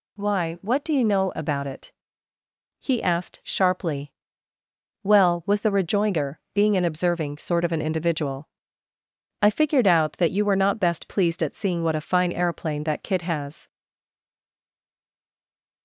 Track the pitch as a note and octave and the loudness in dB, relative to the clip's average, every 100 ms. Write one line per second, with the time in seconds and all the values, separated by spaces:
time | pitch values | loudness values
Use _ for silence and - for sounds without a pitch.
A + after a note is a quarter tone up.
0 | _ - G3+ G3+ E3 E3+ F#3+ C#4 - C#4+ | _ -6 -2 0 -2 -6 -2 -2 0 0
1 | A3 G3 F#3+ - D#3 C#3+ C#3 - - _ | 2 2 0 -2 -4 -2 -4 -8 -14 _
2 | _ _ _ _ _ _ _ _ - B3+ | _ _ _ _ _ _ _ _ -2 -2
3 | F#3 E3+ - - - - F#3 F#3 E3+ C#3 | 0 -2 -6 -12 -10 0 0 0 -4 -4
4 | D3 _ _ _ _ _ _ _ _ _ | -8 _ _ _ _ _ _ _ _ _
5 | G3 G#3 F3+ F3 - G#3 G#3+ G3 F3 G3+ | 2 4 4 2 0 0 2 0 0 0
6 | G#3+ E3 C#3+ - _ - G#3 G3 F3 D#3 | 0 0 -4 -8 _ 0 2 2 0 0
7 | F3+ E3+ D3 D3 - E3+ E3 E3 D#3+ D#3 | -2 0 -4 -4 -2 0 0 -2 -2 0
8 | E3+ D#3+ D3 C3+ - _ _ _ _ _ | 0 0 -4 -6 -12 _ _ _ _ _
9 | _ _ _ _ G#3 - D4+ C#4+ G3+ E3+ | _ _ _ _ 0 2 2 4 4 4
10 | D#3 - E3+ F#3+ G3+ F#3+ F#3+ G#3+ F3 E3+ | 2 0 0 2 0 2 0 2 0 -2
11 | - - E3+ E3 D3 - G3 E3+ E3 D3+ | -4 0 0 0 -4 -2 -2 0 0 -2
12 | - F3+ F3+ - F3 E3 D#3+ D3 D3+ D3+ | 0 0 0 0 -2 -2 -4 -2 -2 -4
13 | - F#3 E3+ D#3 C#3+ - - _ _ _ | -2 -4 -2 -4 -4 -8 -10 _ _ _
14 | _ _ _ _ _ _ _ _ _ _ | _ _ _ _ _ _ _ _ _ _
15 | _ _ _ _ _ _ _ _ | _ _ _ _ _ _ _ _